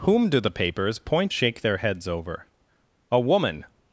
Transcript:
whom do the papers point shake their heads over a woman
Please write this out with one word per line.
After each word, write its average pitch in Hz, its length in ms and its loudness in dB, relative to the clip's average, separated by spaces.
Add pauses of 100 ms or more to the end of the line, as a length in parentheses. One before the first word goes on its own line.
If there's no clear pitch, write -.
whom 220 260 4
do 139 80 4
the 104 100 0
papers 98 480 -2
point 190 380 -2
shake 117 300 0
their 104 160 0
heads 92 320 -4
over 85 380 -8 (640)
a 123 120 4
woman 123 440 0 (280)